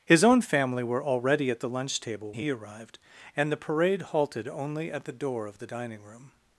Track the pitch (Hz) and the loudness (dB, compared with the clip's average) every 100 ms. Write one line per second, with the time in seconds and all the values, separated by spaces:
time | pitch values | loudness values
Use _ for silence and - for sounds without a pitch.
0 | - 165 214 247 - 143 131 123 120 120 | 8 8 8 6 4 2 2 -2 -2 -2
1 | 147 127 127 147 131 117 123 127 131 - | 0 0 2 2 2 -2 -4 -4 -4 -6
2 | 120 104 107 107 151 120 104 107 113 - | -6 -8 -8 -6 -4 -6 -10 -16 -18 -20
3 | _ - - - 147 147 - 156 180 196 | _ -20 -8 -2 0 -2 -2 2 2 2
4 | 147 156 147 117 110 160 139 151 165 147 | 0 0 0 -2 -8 -8 -6 -6 -6 -8
5 | 139 123 143 123 104 104 120 120 120 107 | -10 -6 -6 -4 -8 -12 -10 -8 -8 -12
6 | 104 117 135 _ _ | -18 -20 -20 _ _